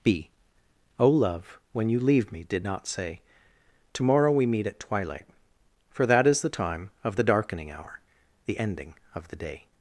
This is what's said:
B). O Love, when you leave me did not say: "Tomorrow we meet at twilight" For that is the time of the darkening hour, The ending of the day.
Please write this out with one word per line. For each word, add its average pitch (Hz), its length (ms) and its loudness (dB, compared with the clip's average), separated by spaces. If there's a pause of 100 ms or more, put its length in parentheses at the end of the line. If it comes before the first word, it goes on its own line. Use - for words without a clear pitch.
B). 87 280 0 (680)
O 120 80 6
Love, 104 520 0 (140)
when 110 160 -2
you 117 100 0
leave 127 320 2
me 85 120 -12
did 90 220 -4
not 98 240 -6
say: 85 340 -8 (720)
"Tomorrow 143 380 2
we 139 160 2
meet 110 180 0
at 101 140 -6
twilight" 90 460 -6 (680)
For 131 160 0
that 123 180 6
is 143 160 4
the - 160 -4
time 85 340 -6 (120)
of 104 140 -4
the 117 100 2
darkening 101 420 0
hour, 76 300 -16 (460)
The - 160 -4
ending 80 380 -4 (180)
of 82 140 -10
the - 80 -14
day. 73 320 -12 (120)